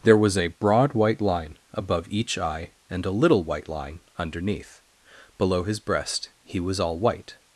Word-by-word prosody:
There 110 -1 +10
was 105 -2 +4
a 90 -3 +2
broad 105 - +4
white 110 -1 +3
line 85 -5 -1
above 95 -4 -2
each 110 +3 -1
eye 80 +1 -4 0.2
and 90 0 -5
a 95 - -1
little 100 - +5
white - - -6
line 75 +5 -8 0.2
underneath. 90 +4 -5 0.6
Below 95 -2 +2
his 105 +1 -3
breast - - -2
he - - -5
was 95 +2 -2
all 85 -4 -1
white. - - -1
95 Hz, 175 wpm, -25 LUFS, 85-105 Hz, 0.6 s, There